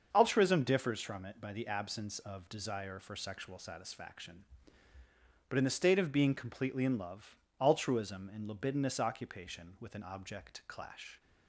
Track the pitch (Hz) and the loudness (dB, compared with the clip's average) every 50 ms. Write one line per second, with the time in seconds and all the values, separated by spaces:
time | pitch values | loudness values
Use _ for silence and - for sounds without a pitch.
0 | _ _ - 202 233 220 - 226 196 175 185 165 127 123 135 131 - 123 110 - | _ _ 8 8 8 8 8 6 6 8 6 4 6 4 2 2 2 0 -2 -2
1 | - - 104 95 95 98 104 - 110 104 98 110 113 107 104 101 104 98 - - | -6 -8 -8 -8 -10 -12 -12 -10 -10 -8 -6 -6 -6 -4 -4 -4 -4 -6 -6 -6
2 | 104 104 - - - 104 98 98 92 _ - 107 101 110 101 98 98 95 95 95 | -6 -8 -8 -10 -10 -10 -12 -12 -12 _ -10 -8 -6 -6 -6 -6 -6 -8 -10 -12
3 | - - 104 - - 98 95 - - - 92 90 - - 85 82 92 - - - | -12 -12 -10 -8 -8 -8 -8 -10 -12 -14 -14 -12 -12 -12 -12 -12 -12 -14 -14 -14
4 | 87 82 - - - 85 85 90 101 _ - - _ - _ _ _ - - - | -14 -16 -14 -16 -16 -16 -16 -20 -20 _ -20 -20 _ -20 _ _ _ -20 -20 -20
5 | - _ _ _ _ _ _ _ _ _ - 131 131 135 - - - 180 190 190 | -20 _ _ _ _ _ _ _ _ _ 2 4 4 4 2 4 4 6 6 6
6 | 185 151 135 143 143 139 135 - - 117 - - 135 131 - 131 131 131 131 107 | 2 2 4 4 4 4 4 0 -4 -10 -4 -4 -4 -2 0 0 0 2 0 0
7 | 90 87 92 104 - - - _ _ _ _ _ 131 143 156 156 - - 127 113 | -2 -8 -10 -14 -16 -20 -20 _ _ _ _ _ 6 6 6 6 4 0 0 0
8 | 104 98 104 92 95 98 101 107 107 104 110 98 - 135 139 143 139 131 - - | 0 -2 -8 -10 -10 -10 -8 -8 -6 -6 -6 -4 -4 -2 0 0 0 0 0 0
9 | 120 113 117 - 123 - - 101 87 87 - - 85 87 95 _ 113 113 - 104 | -2 -2 -2 -4 -12 -10 -10 -12 -12 -12 -12 -14 -14 -18 -16 _ -16 -12 -10 -10
10 | 95 90 95 95 95 - 107 98 - - - - _ - - - - - - - | -10 -8 -10 -10 -10 -10 -12 -12 -12 -14 -18 -16 _ -12 -12 -12 -12 -12 -12 -16
11 | - - - _ _ _ _ _ _ | -16 -18 -18 _ _ _ _ _ _